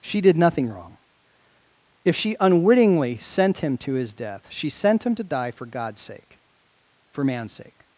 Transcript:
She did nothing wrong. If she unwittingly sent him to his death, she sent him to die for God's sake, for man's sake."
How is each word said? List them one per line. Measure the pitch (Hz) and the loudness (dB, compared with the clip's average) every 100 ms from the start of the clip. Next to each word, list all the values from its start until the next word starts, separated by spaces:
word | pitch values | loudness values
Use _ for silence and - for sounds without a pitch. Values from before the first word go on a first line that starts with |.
She | - 208 | -4 4
did | 190 | 4
nothing | 165 170 165 120 | 6 4 2 -4
wrong. | 95 82 101 _ _ _ _ _ _ _ _ _ _ | -6 -18 -20 _ _ _ _ _ _ _ _ _ _
If | 185 | 0
she | 160 214 214 | 0 -4 0
unwittingly | 190 170 185 247 220 170 123 117 | 4 4 6 6 6 4 0 -6
sent | - - 190 185 | -6 0 0 0
him | 156 127 | -4 -4
to | - | -4
his | 131 120 | -4 -6
death, | 104 110 98 - | -10 -12 -12 -14
she | - 151 | -8 -8
sent | - 202 220 | 0 0 0
him | 247 233 | -2 -6
to | |
die | 190 135 123 | -4 -4 -4
for | - 120 | -8 -12
God's | 120 113 104 | -8 -8 -10
sake, | - 104 _ _ _ _ _ _ _ _ _ | -14 -16 _ _ _ _ _ _ _ _ _
for | - | -4
man's | 139 123 110 | -2 -2 -8
sake." | - - _ _ | -14 -18 _ _